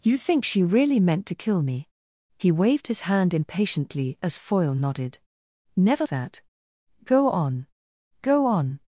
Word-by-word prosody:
"You 235 +3 +3
think 290 0 0
she 195 -4 +2
really 245 +8 +3
meant 180 0 +2
to 175 - -3
kill 205 -1 -1
me?" 135 +1 -4 0.5
He 180 -3 +2
waved 240 - +2
his 230 -3 -2
hand 190 -1 +1
impatiently 150 -5 -2
as 180 -4 0
Foyle 170 -9 -1
nodded. 135 -2 -4 0.6
"Never 280 - +3
that. - - -7 0.6
Go 260 +1 +4
on. 135 - -2 0.6
Go 280 0 +3
on." 145 - -1
185 Hz, 145 wpm, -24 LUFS, 145-240 Hz, 0.6 s, Go